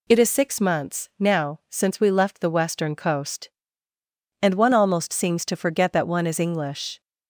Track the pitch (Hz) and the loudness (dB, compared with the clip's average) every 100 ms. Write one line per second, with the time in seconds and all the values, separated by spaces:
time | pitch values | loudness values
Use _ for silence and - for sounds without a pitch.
0 | _ 233 226 - 277 - 190 160 139 - | _ 4 4 2 -2 0 -2 -2 -4 -10
1 | - _ 196 190 147 151 _ - 196 - | -14 _ 0 2 -2 -8 _ -2 -2 2
2 | 208 190 196 _ 175 165 165 - 156 151 | 2 2 0 _ -2 0 -2 -4 -4 -2
3 | 175 147 143 - - _ _ _ _ _ | -2 -2 -4 -12 -14 _ _ _ _ _
4 | _ _ _ _ 202 185 240 240 196 170 | _ _ _ _ 0 4 4 4 4 2
5 | - - 185 170 - 175 175 160 180 170 | -2 -4 -2 -2 -4 -4 -2 0 0 0
6 | 156 175 170 160 170 165 147 - - - | 0 -2 -2 -2 -2 -2 -6 -8 -12 -14
7 | _ _ | _ _